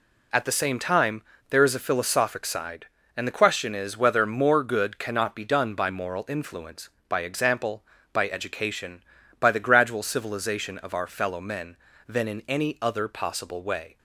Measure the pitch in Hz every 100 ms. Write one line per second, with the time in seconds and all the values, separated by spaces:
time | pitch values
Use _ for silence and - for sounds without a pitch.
0 | _ _ _ 123 135 - 147 123 - 180
1 | 117 110 _ _ _ 135 139 127 - 127
2 | 113 139 110 - - 87 82 85 - _
3 | _ - 123 - 202 - 117 101 98 104
4 | 123 113 107 117 143 151 123 117 101 -
5 | - 117 113 - 107 143 120 98 95 92
6 | 90 92 - 147 143 90 80 82 - _
7 | _ 92 87 92 127 123 113 107 _ _
8 | _ 110 101 92 - - 107 - 92 87
9 | _ - _ _ 120 107 110 123 117 113
10 | - 135 107 101 101 104 - 92 95 90
11 | 87 - 101 87 95 101 85 87 _ _
12 | - 117 110 104 - 139 151 - 117 113
13 | 107 - 90 - 92 90 95 90 80 _